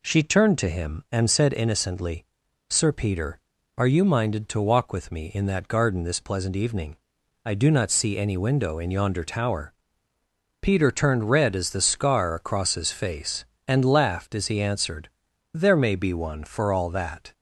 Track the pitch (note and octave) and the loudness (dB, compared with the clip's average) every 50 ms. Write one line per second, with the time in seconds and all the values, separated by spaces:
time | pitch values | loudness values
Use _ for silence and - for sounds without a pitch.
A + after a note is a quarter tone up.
0 | - - - D#3+ D3+ - - G3 A3 G#3+ F#3 - - F2+ D#2+ F2 D#2+ D2+ D2+ D#2+ | -6 2 2 2 2 4 4 6 6 6 4 2 0 -2 -2 -4 -4 -6 -6 -10
1 | - _ - A#2 A#2 A2 - - D3+ C#3 - - A2+ A2+ G#2+ - - G2 F2+ F2+ | -10 _ 0 2 2 4 4 4 4 2 2 0 0 0 0 -2 -2 -4 -4 -4
2 | F2 E2+ D#2+ D#2+ _ _ _ _ _ _ _ _ _ _ - - - D#3 C#3+ - | -4 -6 -6 -8 _ _ _ _ _ _ _ _ _ _ -2 2 2 0 0 0
3 | - G#2+ G2 E2 D#2 D2 - _ _ _ _ _ _ _ _ - B2 B2+ C#3 E3 | -2 -2 -2 -2 -4 -8 -10 _ _ _ _ _ _ _ _ 0 2 4 4 4
4 | G3 G3+ D3+ A#2 A2 G#2+ G#2 G#2+ G#2+ - - A2 G#2 G#2 A#2 B2 - - - F#2 | 4 4 4 2 2 0 -2 -4 -6 -4 -4 -2 0 2 2 2 2 0 -6 -8
5 | - - E2+ D#2+ D#2+ - - G2+ G2 G2 F#2+ F#2 F2+ _ - A2+ A#2 A2+ F#2+ F2+ | -6 -8 -10 -10 -10 -6 -4 -2 -2 -2 -2 -4 -4 _ 0 0 2 2 0 -2
6 | E2+ E2+ F2 - _ - G#2 F#2+ F#2 F#2+ F#2 G2 G#2+ A#2+ A2 F#2 D#2 D2 D#2 _ | -4 -4 -4 -6 _ -4 -4 -4 -4 -4 -4 -2 -4 -2 -4 -6 -6 -6 -12 _
7 | _ _ _ _ _ _ _ _ _ A2+ G#2 G2+ B2+ D3+ D#3 C3+ A2 - - - | _ _ _ _ _ _ _ _ _ -6 -2 2 2 4 4 4 2 2 0 0
8 | - A2 G2+ G#2 G2+ G#2 F#2+ F2+ F#2+ A#2 C#3+ C#3+ - E2 D#2 D#2+ E2+ F2+ F#2 G2 | 0 -2 -2 -2 -2 -2 0 0 0 0 2 0 0 -2 -2 -4 -4 -2 0 0
9 | G2+ G2 F#2 F2+ E2 - - A2+ A#2 B2 G2+ D#2 C#2+ - _ _ _ _ _ _ | 0 0 -2 -4 -6 -6 -6 -4 -2 -2 -2 -4 -6 -10 _ _ _ _ _ _
10 | _ _ _ _ _ _ _ _ _ _ _ _ - F#3+ G3 F3+ D#3 B2+ - - | _ _ _ _ _ _ _ _ _ _ _ _ 0 2 4 4 4 2 2 2
11 | - C#3+ C3 A#2+ G#2+ G#2 B2+ D#3 D3+ A2 F#2+ F#2+ F2 - - G2 - - - - | 2 2 2 2 2 2 4 4 4 2 2 -2 -4 -4 -2 0 0 0 0 0
12 | - C#3 C3+ A2+ F#2 E2+ E2 E2 _ - A2 G2 F#2 - - F2+ D#2+ - - - | 0 2 2 2 0 -2 -4 -6 _ -4 -2 -2 -2 -2 -4 -4 -6 -6 -6 -4
13 | A2 F#2+ E2 D2 - - - - - _ _ _ _ - C3 C3+ B2+ C3 C3+ D3+ | -6 -6 -6 -6 -8 -8 -8 -8 -10 _ _ _ _ 0 0 2 4 4 4 4
14 | C#3+ G#2+ F2+ F2+ - _ - G#2+ - - A2 G#2 G#2 G2+ G2+ G2+ - - E2+ D#2 | 4 2 -2 -4 -8 _ -6 -6 -4 -2 -2 -2 0 -2 -2 -2 -4 -6 -8 -12
15 | D#2 - _ _ _ _ _ _ _ _ - D#3+ F3 G3+ F#3+ D#3 C3 A2 G2 F#2 | -14 -18 _ _ _ _ _ _ _ _ -6 0 4 4 4 4 4 2 2 0
16 | G2 F#2 F2 E2 E2 D#2 D#2 D#2 D2+ - - - G#2+ G2+ G2 F#2 F2 F2 E2+ F#2+ | 0 -2 -2 -2 -4 -6 -8 -10 -12 -10 -4 -2 0 0 0 0 -2 -2 -4 -4
17 | F2+ E2 D#2 - _ - _ _ | -6 -6 -10 -14 _ -20 _ _